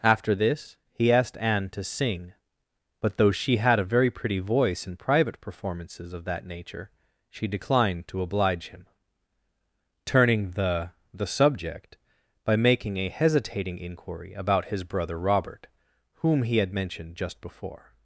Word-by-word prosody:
After 110 -1 +5
this 110 +9 -1 0.2
he 120 0 +3
asked 125 -1 +3
Anne 105 -4 0
to 100 +1 -8
sing, 95 -7 -3 0.7
but - - -1
though 105 -2 +6
she 120 +6 +1
had 120 0 +5
a 95 +2 -3
very 125 +1 +6
pretty 105 -5 -3
voice 95 -2 0
in 90 - -9
private 145 - +2
performances 85 -3 -9
of 85 -1 -10
that 90 0 -5
nature, 85 -1 -12 0.4
she 110 - -5
declined 100 -3 +1
to 95 - -5
oblige 90 -2 0
him; - - -21 1.2
turning 115 -7 +4
the 90 -3 -1 0.2
the 105 - -4
subject 100 - 0 0.5
by 110 - +3
making 115 -3 +3
a 95 0 -2
hesitating 100 - 0
inquiry 90 0 -11
about 95 -2 +1
his 100 -3 -5
brother 85 -2 -4
Robert, 95 +1 -1 0.5
whom 160 -4 +2
he 115 -1 0
had 100 -3 +1
mentioned 90 -4 -6
just - - -7
before. - - -14
100 Hz, 150 wpm, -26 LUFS, 90-115 Hz, 1.2 s, though